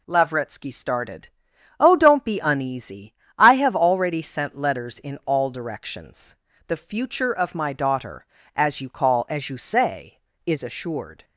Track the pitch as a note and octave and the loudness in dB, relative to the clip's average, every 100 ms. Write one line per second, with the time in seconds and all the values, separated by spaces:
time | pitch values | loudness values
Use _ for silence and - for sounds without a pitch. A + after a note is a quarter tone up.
0 | - E3+ D#3 D#3 D#3+ - C#3+ - - B2 | 0 2 2 0 -4 -6 0 0 0 -2
1 | A#2 F2 - _ _ _ _ _ D#4 F4+ | -6 -12 -18 _ _ _ _ _ 6 8
2 | D#4 D4 - G3+ D#3 C#3 C3 B2+ - G#2 | 6 6 0 -4 -2 -2 -4 -4 -6 -6
3 | G#2 _ _ - A3 C4 C#4 F#3 E3+ F#3+ | -18 _ _ 6 6 6 2 2 2 2
4 | F3+ E3 D#3 - D3 C#3 C#3+ C3 A#2+ - | -2 0 -2 -2 -4 -4 -4 -2 -4 -8
5 | C#3+ C#3+ - C#3 C3+ B2+ A#2 G#2 - - | -8 -12 -2 -2 -2 -6 -12 -10 -10 -12
6 | D#2 - - - _ _ - E3 - G#3 | -10 -6 -6 -6 _ _ -8 -8 -6 -8
7 | B3+ - B3+ A3+ F3+ E3+ D3 C3+ C#3 C3+ | -6 -4 -4 -2 -4 -2 -6 -2 -2 -2
8 | - C#2 _ _ _ - D3+ - B2+ - | -6 -16 _ _ _ -2 -2 -2 -8 -2
9 | C3 B2 - D3 - C3 - A#3+ G#3+ F#2 | 0 0 -2 -6 -6 0 2 4 0 -4
10 | C#2 _ _ _ - D#3 B2 - F3 D3+ | -18 _ _ _ -4 -2 -2 -6 -6 -8
11 | E2 D#2 _ | -10 -18 _